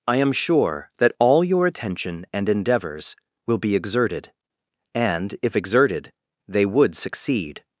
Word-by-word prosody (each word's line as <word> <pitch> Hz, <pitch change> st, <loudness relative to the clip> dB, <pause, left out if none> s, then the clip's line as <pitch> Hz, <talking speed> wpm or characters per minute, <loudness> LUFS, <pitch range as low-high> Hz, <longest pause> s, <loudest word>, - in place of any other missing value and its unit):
I 120 Hz, +1 st, +2 dB
am 140 Hz, 0 st, +3 dB
sure 150 Hz, +4 st, +1 dB
that 120 Hz, -, +4 dB
all 135 Hz, +8 st, +6 dB
your 180 Hz, 0 st, +2 dB
attention 90 Hz, -, -6 dB
and 100 Hz, 0 st, -2 dB
endeavors 105 Hz, -7 st, -1 dB, 0.3 s
will 115 Hz, -1 st, +1 dB
be 105 Hz, -2 st, -1 dB
exerted; 110 Hz, +4 st, -2 dB, 0.6 s
and, 100 Hz, -5 st, -1 dB
if -, -, -2 dB
exerted, -, -, +2 dB, 0.4 s
they 100 Hz, -1 st, +2 dB
would 100 Hz, -, +3 dB
succeed. 95 Hz, -, -2 dB
115 Hz, 140 wpm, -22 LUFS, 100-130 Hz, 0.6 s, all